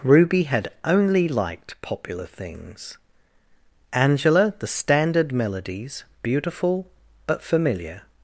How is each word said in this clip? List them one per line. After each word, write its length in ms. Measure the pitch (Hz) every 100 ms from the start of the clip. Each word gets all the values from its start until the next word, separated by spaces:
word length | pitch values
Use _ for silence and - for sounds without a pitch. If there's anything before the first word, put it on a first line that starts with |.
Ruby 400 | 127 151 170 185
had 280 | 147 123 98 -
only 440 | - 190 196 190 170
liked 520 | 120 87 85 - -
popular 420 | - - - 87
things; 720 | 87 - 92 80 82 87 - - _ _ _ _ _ _ _ _ _
Angela 600 | 127 139 143 160 170 214 -
the 100 | -
standard 640 | - - 147 160 165 151
melodies 760 | 127 110 95 95 92 127 - - _
beautiful 640 | 117 135 175 - 180 185 185 _ _ _ -
but 180 | 156
familiar. 600 | - 165 160 92 82 92 - _